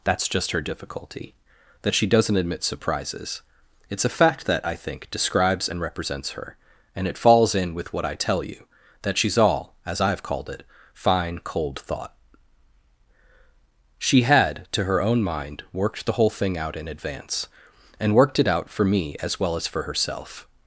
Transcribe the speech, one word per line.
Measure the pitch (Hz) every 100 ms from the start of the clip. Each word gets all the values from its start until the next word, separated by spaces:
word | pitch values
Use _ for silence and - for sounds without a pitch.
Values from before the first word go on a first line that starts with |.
"That's | - 90 -
just | 92 -
her | 85
difficulty, | 78 - - - - - - _ _ _ _ _
that | 107
she | - 98
doesn't | 113 107 98
admit | 87 82
surprises. | - - - 73 71 - - - _ _ _ _ _
It's | 101
a | 123
fact | - 165 143
that, | - 85
I | 85
think, | 85 - 71 -
describes | - - 92 92 92 -
and | 87
represents | 82 - 80 71 -
her; | - - - _ _ _
and | -
it | 92 -
falls | 120 117 110
in | 98 90
with | 82 -
what | 87
I | 78
tell | 76 - 92
you, | - - - _ _ _
that | 101 95
she's | 107 117
all, | 107 73 - _
as | - 85
I've | 98 90
called | - 69 69
it, | - - - -
fine | - - 92 85 85
cold | - 90 73 67
thought. | - - - _ _ _ _ _ _ _ _ _ _ _ _ _ _ _ _ _ _ _
She | - 135
had, | 117 139 87 73 -
to | -
her | 92 95
own | 101 120
mind, | 95 78 71 76 -
worked | 92 104 - -
the |
whole | 117 107
thing | - 101 87
out | 78 80
in | 82
advance, | 76 78 67 - - - - - _ - -
and | 110
worked | 107 139 -
it | 120
out | 85 -
for | - 98
me | 101 76 -
as | 87 -
well | 92 82
as | -
for | 80
herself. | 76 73 - - 73 - - _